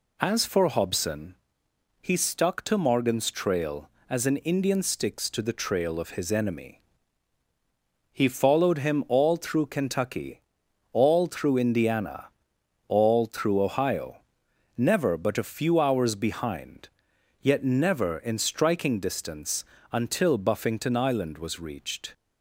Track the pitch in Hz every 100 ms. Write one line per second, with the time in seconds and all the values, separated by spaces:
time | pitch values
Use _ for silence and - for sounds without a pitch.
0 | _ _ 165 226 - 196 175 120 95 -
1 | 85 76 82 - _ _ _ _ _ _
2 | - 180 - - 170 - - 214 147 120
3 | 120 113 - - 104 90 78 73 - _
4 | _ 127 131 139 156 185 196 196 180 -
5 | 110 - - - 110 - - 95 85 82
6 | 82 - 87 107 107 78 67 - _ _
7 | _ _ _ _ _ _ _ _ _ _
8 | _ - 135 - 135 156 180 156 147 147
9 | - 123 151 170 - 156 143 143 135 135
10 | 123 90 67 - _ _ _ _ _ 110
11 | 139 170 175 - 147 127 123 117 113 110
12 | 87 67 - _ _ _ _ _ _ 101
13 | 107 117 113 - 107 98 98 - 135 92
14 | 64 - _ _ _ _ _ - 135 208
15 | 117 82 95 104 104 - 156 165 143 131
16 | 123 101 107 - 120 85 64 64 - _
17 | _ _ _ _ 131 139 131 127 175 156
18 | 90 80 117 110 - - 156 170 151 110
19 | 90 - - 78 73 - - - _ 117
20 | 117 - 180 120 95 107 117 113 135 120
21 | 131 117 82 73 82 - 80 71 - -
22 | - - _ _